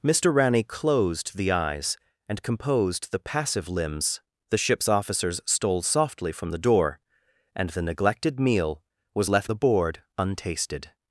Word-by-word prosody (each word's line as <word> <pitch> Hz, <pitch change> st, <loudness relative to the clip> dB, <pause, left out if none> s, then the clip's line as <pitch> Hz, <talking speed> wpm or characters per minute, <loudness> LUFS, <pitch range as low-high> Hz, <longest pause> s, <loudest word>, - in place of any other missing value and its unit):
Mister 160 Hz, +4 st, +5 dB
Ranney 130 Hz, -6 st, +4 dB
closed 105 Hz, -, 0 dB
the 95 Hz, -1 st, 0 dB
eyes, 75 Hz, -5 st, 0 dB, 0.3 s
and 105 Hz, -1 st, -5 dB
composed 115 Hz, -6 st, -1 dB
the -, -, -2 dB
passive 150 Hz, -10 st, -2 dB
limbs, 80 Hz, -4 st, -1 dB, 0.3 s
the -, -, +2 dB
ship's -, -, +2 dB
officers 100 Hz, -4 st, +1 dB
stole 90 Hz, -2 st, +2 dB
softly 150 Hz, -, +1 dB
from 85 Hz, -, -8 dB
the 85 Hz, -, -5 dB
door, 80 Hz, -, +3 dB, 0.6 s
and 95 Hz, -2 st, -2 dB
the 90 Hz, -, -4 dB
neglected 105 Hz, -, 0 dB
meal 95 Hz, -, +1 dB, 0.3 s
was 105 Hz, -1 st, 0 dB
left 100 Hz, +2 st, +2 dB
the 110 Hz, -, -2 dB
board -, -, +2 dB, 0.2 s
untasted. 95 Hz, -3 st, -3 dB
100 Hz, 145 wpm, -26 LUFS, 85-125 Hz, 0.6 s, Mister